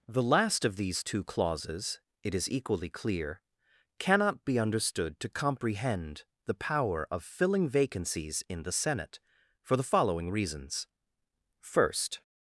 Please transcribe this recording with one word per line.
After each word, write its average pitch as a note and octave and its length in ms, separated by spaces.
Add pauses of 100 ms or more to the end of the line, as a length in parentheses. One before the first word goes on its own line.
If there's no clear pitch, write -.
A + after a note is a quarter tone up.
The B2 160
last D#3+ 420
of G#2 100
these F#2 280
two G2+ 200
clauses, E2 760 (240)
it G2 120
is F2+ 140
equally G2+ 400
clear, E2 520 (580)
cannot G3+ 440
be B2+ 160
understood G#2 600
to - 100
comprehend G#2+ 960 (200)
the A2+ 80
power G#2 580
of F2+ 120
filling F#3 460
vacancies F#2 800
in E2+ 160
the F2+ 80
Senate, - 480 (420)
for - 140
the B2+ 80
following F2+ 460
reasons: D2+ 580 (720)
First. - 600 (220)